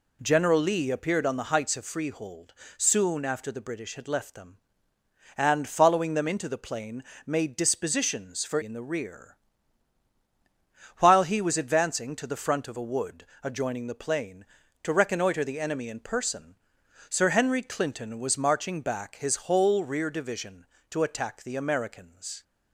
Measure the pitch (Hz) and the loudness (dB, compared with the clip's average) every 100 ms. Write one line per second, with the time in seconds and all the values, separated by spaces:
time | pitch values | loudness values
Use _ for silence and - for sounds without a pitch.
0 | _ _ 127 156 175 160 156 208 131 127 | _ _ 2 4 6 4 4 0 -2 -2
1 | 160 170 139 127 120 156 139 131 - 165 | 0 0 0 -2 0 0 0 -6 -6 -6
2 | 151 - 101 85 87 _ - - - 208 | -6 -8 -14 -14 -20 _ -20 -2 2 4
3 | 190 156 135 131 - 123 120 113 110 - | 4 2 -2 -4 -6 -8 -10 -10 -10 -12
4 | 135 143 - - 90 95 _ _ _ _ | -4 -4 -4 -18 -20 -20 _ _ _ _
5 | _ _ - - 143 151 139 - 160 170 | _ _ -16 0 2 2 0 6 6 8
6 | 165 156 151 202 - 127 - 120 107 120 | 0 0 0 -4 -6 -8 -6 -8 -8 -12
7 | - - - 156 160 123 165 - 165 240 | -14 -16 -2 -2 0 0 0 0 -2 0
8 | - 123 92 90 - 151 110 117 123 165 | -2 -4 -8 -8 -2 -2 -2 -10 -6 -6
9 | 107 85 - _ _ _ _ _ _ _ | -6 -10 -20 _ _ _ _ _ _ _
10 | _ _ _ _ _ _ _ _ - _ | _ _ _ _ _ _ _ _ -20 _
11 | 175 190 170 214 180 160 131 156 170 - | 8 8 6 0 0 -2 2 2 2 -2
12 | 123 147 127 135 - 143 131 120 117 131 | -8 -10 -8 -6 -2 -2 -2 -10 -4 -2
13 | 92 82 - - 135 127 127 123 120 117 | -4 -8 -20 -10 -8 -4 -4 -4 -8 -10
14 | - 156 104 92 98 _ _ _ - 160 | -4 -4 -4 -14 -20 _ _ _ 0 2
15 | 190 180 185 156 143 143 156 143 117 113 | 2 2 0 0 -4 -4 -4 -4 -6 -10
16 | - 240 - 98 80 90 _ _ _ _ | -6 -4 -4 -8 -14 _ _ _ _ _
17 | - - 185 180 254 254 240 - 165 - | -8 0 4 4 2 0 -4 -2 -2 -2
18 | 110 113 131 139 139 151 - 175 131 107 | -10 -6 -4 0 2 2 -2 -4 -4 -4
19 | 101 - 139 127 - 185 196 202 139 143 | -8 -6 -4 -4 2 4 6 4 0 -4
20 | 160 156 127 113 104 92 _ _ _ 156 | -4 -6 -6 -8 -10 -16 _ _ _ -2
21 | 156 - 117 - 127 131 143 143 113 - | -2 -2 -6 -6 -8 -6 -2 -2 -2 -10
22 | 87 87 - - _ _ _ | -20 _ -14 -14 _ _ _